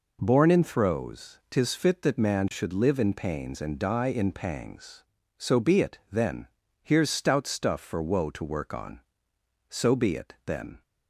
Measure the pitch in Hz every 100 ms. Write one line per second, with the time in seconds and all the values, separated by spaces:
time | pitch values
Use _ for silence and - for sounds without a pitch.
0 | _ - 98 131 160 180 165 - 98 73
1 | 62 57 - - _ - 123 - 180 180
2 | 156 127 107 101 95 - 98 92 127 135
3 | 104 95 98 76 65 69 76 71 98 117
4 | 131 117 98 - 95 69 55 50 - -
5 | _ _ _ _ - 123 117 190 - -
6 | _ 104 110 60 58 _ _ _ - 151
7 | 151 - 175 139 - - 120 78 - 85
8 | 80 95 78 - 76 76 - 60 50 52
9 | _ _ _ _ _ _ _ - 120 127
10 | 113 64 - - - 73 - - _ _